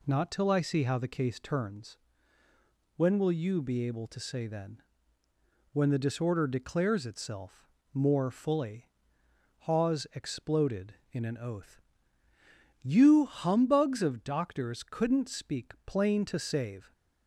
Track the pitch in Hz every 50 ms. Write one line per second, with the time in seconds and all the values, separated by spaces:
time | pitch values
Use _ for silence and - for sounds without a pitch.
0 | _ 143 135 139 170 - - - 196 196 196 185 160 - - 165 131 123 131 123
1 | 123 127 - - 131 127 - - - - 151 135 117 98 101 104 110 - - _
2 | _ _ _ _ _ _ _ _ _ _ _ _ _ _ _ _ _ _ _ -
3 | 160 180 202 202 196 180 175 160 165 190 190 175 135 123 127 123 120 120 117 113
4 | 113 - - 123 - - - 123 117 107 107 104 98 98 107 - _ _ _ _
5 | _ _ _ _ _ _ _ _ _ _ _ _ _ _ _ 143 143 143 143 139
6 | 131 143 - - 165 170 175 170 156 135 123 131 - - - 170 180 202 226 190
7 | 123 117 104 - - - 110 95 95 95 - - _ _ _ _ _ _ - 135
8 | 135 143 143 139 131 127 123 - - 156 156 156 131 107 107 120 - _ _ _
9 | _ _ _ _ _ _ _ _ _ _ _ _ - - 160 160 165 165 165 147
10 | - - - 135 - - - - _ - 151 156 151 139 113 95 95 107 - _
11 | _ _ - 127 113 113 117 113 120 123 113 101 92 - - _ _ _ _ _
12 | _ _ _ _ _ _ _ _ _ - - _ _ _ _ _ - 127 147 220
13 | 277 294 302 302 285 - - - - 170 196 226 254 233 285 285 302 277 262 220
14 | 190 147 127 113 _ - 143 156 175 - - 147 127 117 120 - - _ - -
15 | 226 240 262 277 247 - - - - - 151 127 - _ - _ _ - - 196
16 | 202 208 208 208 202 - - 170 - - - 147 123 104 98 95 - - _ _
17 | _ _ _ _ _